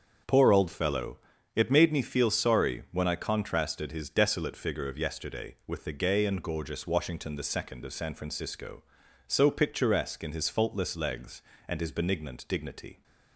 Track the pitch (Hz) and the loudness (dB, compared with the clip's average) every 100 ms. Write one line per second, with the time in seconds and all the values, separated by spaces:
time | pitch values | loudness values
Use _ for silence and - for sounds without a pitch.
0 | _ _ - 131 127 101 92 - 78 69 | _ _ 2 6 8 8 4 0 -2 0
1 | 58 64 _ _ _ - 107 139 165 147 | -4 -12 _ _ _ 0 4 6 6 4
2 | - 127 117 - 120 110 73 58 - 90 | 0 2 2 2 2 4 2 -2 -4 0
3 | 90 87 - 107 101 85 76 - 76 78 | 0 0 0 -2 0 -2 -2 -4 -6 -6
4 | 73 - 104 - 78 - 82 78 69 67 | -2 2 2 2 -4 -4 -6 -4 -4 -2
5 | 76 - 73 62 55 - - 82 - 71 | -4 -4 -8 -8 -10 -14 -8 -6 -6 -2
6 | 90 101 104 98 85 80 73 71 - 82 | 0 2 2 0 -2 -4 -4 -8 0 0
7 | - 82 78 73 71 90 - 62 65 - | 0 -6 -6 -6 -4 -4 -6 -10 -10 -6
8 | 80 78 76 - 78 - - - _ _ | -8 -6 -8 -6 -8 -8 -12 -14 _ _
9 | _ _ _ - 143 143 147 - 120 95 | _ _ _ 4 4 4 -2 2 2 2
10 | - - 78 80 - - 113 98 90 85 | 0 -8 -6 -4 -2 0 0 0 -4 -2
11 | 76 60 60 - _ - - 82 80 80 | -4 -4 -10 -18 _ -20 -8 -4 -2 -2
12 | 87 92 73 62 - 87 76 - - - | 0 -2 -4 -12 -6 -6 -4 -12 -16 -18
13 | _ _ _ | _ _ _